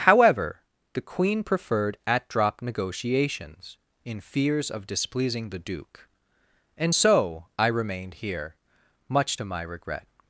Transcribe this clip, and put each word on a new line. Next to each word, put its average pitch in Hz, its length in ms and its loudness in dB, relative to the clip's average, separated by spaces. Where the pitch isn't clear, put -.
However, 185 560 6
the - 80 -4
Queen 104 420 -2
preferred 107 540 -2
at 120 200 0
drop 107 360 0
negotiations, 120 1120 -4
in 113 160 -10
fears 143 520 -2
of 104 160 -8
displeasing 117 640 -4
the 92 100 -8
Duke; - 480 -10
and 165 200 0
so 101 540 2
I 110 80 4
remained 95 480 -2
here, 82 400 -8
much 135 280 0
to 107 100 -8
my 90 160 -6
regret. 85 440 -8